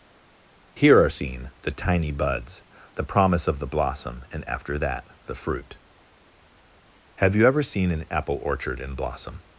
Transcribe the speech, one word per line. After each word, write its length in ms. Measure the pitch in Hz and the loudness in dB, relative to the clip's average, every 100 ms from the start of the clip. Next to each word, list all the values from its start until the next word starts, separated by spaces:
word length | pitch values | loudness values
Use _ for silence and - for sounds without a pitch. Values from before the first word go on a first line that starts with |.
| _ _ _ _ _ _ _ - | _ _ _ _ _ _ _ 4
Here 260 | 147 117 | 8 8
are 60 | 76 | 6
seen 440 | - 67 64 65 - | 2 -4 -8 -12 -8
the 100 | - | -8
tiny 400 | - - 87 78 | -4 0 0 0
buds, 520 | 71 73 62 58 - _ - - | -2 -2 -2 -6 -18 _ -20 -12
the 100 | - | -8
promise 420 | 76 101 95 87 - | 0 4 4 4 2
of 120 | 71 | -2
the 80 | 71 | -4
blossom, 580 | 76 71 64 62 60 62 | -2 -2 -2 -10 -12 -12
and 100 | 78 | -12
after 320 | - 58 - 73 | -8 -8 -6 -4
that 280 | 73 64 - - | -4 -4 -12 -18
the 100 | - | -12
fruit. 420 | - - 64 - - _ _ _ _ _ _ _ _ _ _ _ _ _ - | -8 -6 -6 -8 -20 _ _ _ _ _ _ _ _ _ _ _ _ _ 0
Have 140 | 95 | 2
you 140 | 104 117 | 6 4
ever 160 | 143 | 4
seen 280 | 143 98 92 | -2 0 0
an 120 | 80 - | -2 -4
apple 300 | 80 71 71 | -4 -2 -4
orchard 380 | 73 67 67 64 | -2 -4 -4 -8
in 120 | 65 | -8
blossom? 520 | 65 64 62 - - - | -6 -6 -6 -10 -12 -18